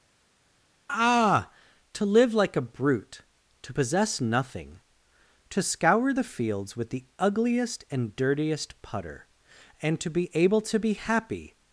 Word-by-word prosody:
Ah! 235 -1 +4 0.4
to 210 - -2
live 225 +3 +6
like 200 -6 +2
a - - +3
brute, 125 -1 -3 0.4
to - - -13
possess 180 - 0
nothing, 115 - -3 0.7
to - - -1
scour 255 +6 +3
the 265 -1 0
fields 105 - -5
with 115 -1 -6
the 130 0 -8
ugliest 235 +5 0
and 120 -7 -4
dirtiest 150 +3 -2
putter, - - -10 0.6
and 155 +1 -1
to 175 - -4
be 175 +2 -2
able 190 +7 +4
to 220 +1 0
be 220 0 0
happy! 220 - -3
170 Hz, 135 wpm, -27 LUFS, -, 0.7 s, live